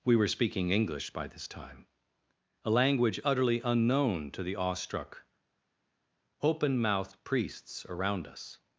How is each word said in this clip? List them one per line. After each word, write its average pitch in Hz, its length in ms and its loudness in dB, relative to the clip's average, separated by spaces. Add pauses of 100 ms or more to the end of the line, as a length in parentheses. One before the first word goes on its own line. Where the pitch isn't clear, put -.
We 123 120 6
were 110 120 4
speaking 92 440 0
English 90 400 0
by 76 180 -6
this - 180 -14
time 67 400 -14 (760)
a 113 60 -2
language 120 540 4
utterly 127 400 2
unknown 117 680 2
to 95 120 -6
the 95 120 -4
awestruck, 92 680 -6 (1200)
open 143 360 0
mouthed 104 460 0
priests - 640 -4
around 92 400 -2
us. - 340 -18 (200)